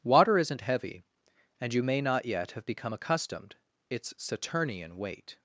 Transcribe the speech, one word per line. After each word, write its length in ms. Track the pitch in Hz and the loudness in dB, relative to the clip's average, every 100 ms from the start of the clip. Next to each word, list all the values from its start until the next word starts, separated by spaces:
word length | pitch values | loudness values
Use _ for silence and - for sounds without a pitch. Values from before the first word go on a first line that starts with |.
Water 340 | 120 139 202 196 | 8 8 8 4
isn't 240 | 156 135 | 2 -2
heavy, 440 | - 127 - 92 _ _ _ _ _ _ | -2 -2 -4 -12 _ _ _ _ _ _
and 120 | 123 | 0
you 100 | 120 | 0
may 180 | 127 135 | 2 0
not 240 | 139 127 | 0 0
yet 280 | 120 92 90 | 0 -2 -2
have 120 | - | -6
become 300 | - 110 117 | -8 -6 -6
accustomed 640 | 107 - - - 92 101 - _ _ _ | -8 -2 -2 -2 -10 -12 -20 _ _ _
its 240 | 120 - - | -8 -8 -12
Saturnian 800 | - 113 - 165 151 92 82 87 | -8 -6 -4 -2 -2 -4 -10 -8
weight." 380 | 98 85 - - | -8 -8 -14 -20